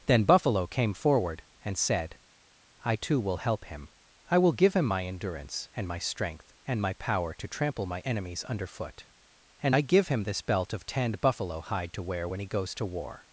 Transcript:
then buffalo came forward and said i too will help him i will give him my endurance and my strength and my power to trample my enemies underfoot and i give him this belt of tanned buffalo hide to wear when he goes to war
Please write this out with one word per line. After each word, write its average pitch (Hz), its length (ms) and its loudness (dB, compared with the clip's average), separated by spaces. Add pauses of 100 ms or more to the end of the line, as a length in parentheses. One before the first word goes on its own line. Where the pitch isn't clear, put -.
then 117 160 6
buffalo 110 440 6
came 110 260 0
forward 98 500 2 (200)
and 101 140 -4
said 85 400 -2 (680)
i 113 120 0
too 139 240 0
will 95 260 -2
help 113 200 -2
him 73 240 -12 (400)
i 180 80 6
will 175 220 4
give 190 140 6
him 170 120 4
my 95 180 0
endurance 90 720 -6
and 110 100 -4
my 87 120 -4
strength - 560 -6 (120)
and 120 140 -2
my 95 140 0
power 90 400 -2
to - 140 -10
trample 139 380 -4
my 90 180 -6
enemies 95 400 -4
underfoot 92 640 -8 (560)
and 135 140 2
i 143 80 4
give 180 260 4
him 113 160 0
this 101 180 -4
belt 95 320 0
of 98 120 -8
tanned 120 360 -2
buffalo 92 400 0
hide 87 320 -4
to 98 80 -6
wear 87 260 -4
when 92 140 -4
he 101 60 -6
goes 95 300 -4
to 113 100 -4
war 87 360 -8 (100)